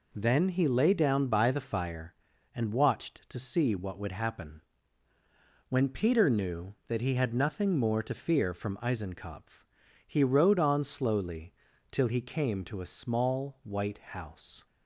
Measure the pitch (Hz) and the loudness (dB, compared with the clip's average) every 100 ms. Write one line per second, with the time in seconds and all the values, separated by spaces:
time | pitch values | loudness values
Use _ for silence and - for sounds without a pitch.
0 | _ 107 113 135 185 175 156 123 156 185 | _ -2 2 2 2 2 2 4 4 4
1 | 143 139 135 107 120 131 - 98 87 82 | 2 2 2 4 2 0 -2 -4 -2 -6
2 | 82 _ _ _ _ 120 113 117 139 113 | -12 _ _ _ _ -4 -2 2 2 2
3 | - - _ 127 - 175 139 95 95 95 | -8 -14 _ -6 -2 0 2 0 -4 -4
4 | 101 92 113 110 78 78 _ _ _ _ | -6 -2 -4 -4 -12 -14 _ _ _ _
5 | _ _ _ _ _ _ _ 131 135 131 | _ _ _ _ _ _ _ 2 2 2
6 | 220 240 175 110 92 85 92 - _ 113 | 2 4 4 4 0 -4 -8 -14 _ -2
7 | 127 127 127 120 147 - 202 165 113 110 | 0 0 0 2 -2 0 0 2 2 0
8 | - 117 - 160 92 87 107 98 120 120 | -2 -6 0 0 0 -2 -6 -4 -2 -2
9 | 98 90 87 76 - - _ _ _ _ | -4 -8 -12 -12 -18 -20 _ _ _ _
10 | _ 151 131 135 180 196 151 143 143 - | _ 2 4 6 4 4 4 2 -2 -2
11 | 123 107 87 80 82 _ _ _ _ - | 0 0 -2 -8 -12 _ _ _ _ 0
12 | 123 123 123 160 139 98 92 101 90 - | 0 0 -4 -4 -2 -2 -6 -8 -6 -6
13 | - 117 127 131 139 - 104 101 101 101 | -2 0 0 -2 -6 -12 -6 -4 -4 -6
14 | - 92 78 - - - - _ | -12 -12 -12 -12 -12 -12 -16 _